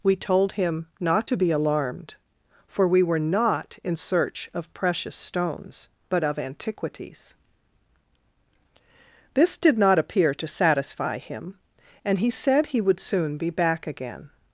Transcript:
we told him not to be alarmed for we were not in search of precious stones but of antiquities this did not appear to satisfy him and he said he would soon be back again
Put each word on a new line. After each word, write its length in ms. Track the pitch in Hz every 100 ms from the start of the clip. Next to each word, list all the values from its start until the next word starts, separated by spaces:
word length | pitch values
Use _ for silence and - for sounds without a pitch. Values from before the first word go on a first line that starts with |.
we 120 | 196
told 380 | 190 - 185 196
him 340 | - 180 160 165 _
not 280 | 170 180
to 120 | - 208
be 140 | 180
alarmed 640 | 151 151 151 135 147 165 - _ _ _ _ _
for 200 | - 185
we 160 | 185
were 160 | 175 160
not 580 | 156 190 233 156 - -
in 120 | -
search 540 | 165 - 180 143 - -
of 200 | 175 165
precious 420 | - 180 175 -
stones 760 | - - 180 175 - - - - _ _
but 140 | 180
of 160 | 151 147
antiquities 960 | 131 135 - - 123 - - - - _ _ _ _ _ _ _ _ _ _ _ _ _ _ _ _ _ - _ _
this 220 | - 349 -
did 220 | 330 226
not 200 | 196 180
appear 360 | - - 160
to 120 | - 151
satisfy 720 | - 175 143 135 - 139 113
him 400 | - 117 165 196 _ _ _ _
and 140 | 202 190
he 120 | 240
said 360 | - - 269 302
he 140 | 247
would 200 | 190 185
soon 360 | - 190 156 147
be 140 | 160
back 360 | 165 170 165 -
again 440 | - 127 - 143 _ _